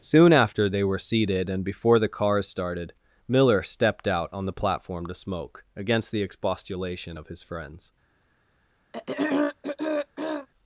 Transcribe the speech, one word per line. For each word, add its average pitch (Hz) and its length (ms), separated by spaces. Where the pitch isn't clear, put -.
Soon 165 300
after 110 340
they 101 160
were 95 140
seated 95 500
and 95 160
before 113 360
the 107 100
cars 101 380
started, 87 440
Miller 120 340
stepped - 460
out 101 260
on 98 140
the 95 40
platform 90 540
to 87 80
smoke, - 500
against 110 360
the 107 120
expostulation 90 960
of 80 100
his - 160
friends. 82 480